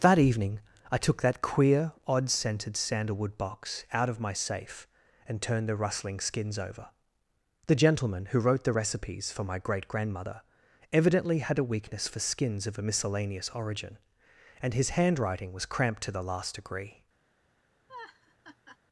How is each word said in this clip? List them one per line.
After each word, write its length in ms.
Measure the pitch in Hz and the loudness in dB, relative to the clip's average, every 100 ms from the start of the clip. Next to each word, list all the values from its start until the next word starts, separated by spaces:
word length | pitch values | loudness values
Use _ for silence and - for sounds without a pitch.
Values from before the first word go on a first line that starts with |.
That 160 | 180 185 | 8 8
evening 440 | 135 113 98 104 - - - | 6 4 0 -4 -12 -20 -4
I 60 | 127 | 0
took 240 | - - | 2 4
that 220 | 127 - | 2 2
queer, 480 | - - 139 139 160 - - | 0 4 6 6 2 -4 0
odd 240 | 131 131 | 0 2
scented 440 | - 113 107 107 | 0 0 -2 -4
sandalwood 640 | 104 - 113 107 101 104 - | -4 -2 -2 -2 -2 -4 -2
box 480 | 95 95 - - - | -6 -6 -10 -10 -4
out 160 | 117 123 | 0 0
of 100 | 107 | 0
my 140 | 107 | -4
safe 540 | 95 - 95 - - - _ _ _ - | -4 -4 -4 -6 -16 -18 _ _ _ -8
and 120 | 110 | -6
turned 300 | - 113 110 | -2 0 0
the 60 | |
rustling 440 | 107 104 - 101 98 | 0 -2 -2 -6 -6
skins 380 | - 120 107 101 | -4 -4 -4 -4
over. 300 | 95 101 - _ _ _ _ _ _ _ - | -6 -10 -16 _ _ _ _ _ _ _ 2
The 80 | |
gentleman 500 | 143 156 156 120 92 95 | 6 6 4 0 -4 0
who 80 | 123 | 2
wrote 240 | 117 131 | 4 2
the 100 | - | 2
recipes 580 | 113 104 104 - 92 - | 0 0 -4 -6 -8 -8
for 140 | - | -6
my 160 | 98 92 | -4 -4
great 300 | - 101 - | -2 -4 -2
grandmother 520 | 110 107 95 92 98 _ _ _ _ _ | -4 -2 -4 -8 -12 _ _ _ _ _
evidently 460 | 160 165 180 170 165 | 4 6 4 2 -2
had 200 | 123 143 | 0 0
a 60 | |
weakness 420 | 127 110 - 104 - | 0 -2 -4 -8 -8
for 140 | 110 | -4
skins 440 | - - 131 101 | -6 -2 -2 -2
of 140 | 107 101 | -4 -4
a 20 | |
miscellaneous 680 | 104 101 104 101 101 95 - | -2 -2 -2 -2 -2 -6 -8
origin, 480 | 120 110 107 92 104 _ _ _ - - - | -6 -6 -6 -10 -16 _ _ _ -20 -20 -6
and 120 | 131 | -2
his 180 | 117 131 | 0 0
handwriting 600 | - 180 156 101 92 92 | 2 2 2 0 -2 -8
was 140 | 92 | -10
cramped 380 | - - 127 110 | -8 0 0 0
to 100 | - | -6
the 100 | 98 | -6
last 320 | 90 92 - | -4 -6 -6
degree. 480 | - - 95 101 - _ _ _ _ _ _ _ _ _ 508 453 _ _ _ 330 - - 247 _ | -12 -8 -8 -8 -16 _ _ _ _ _ _ _ _ _ -16 -16 _ _ _ -20 -20 -20 -20 _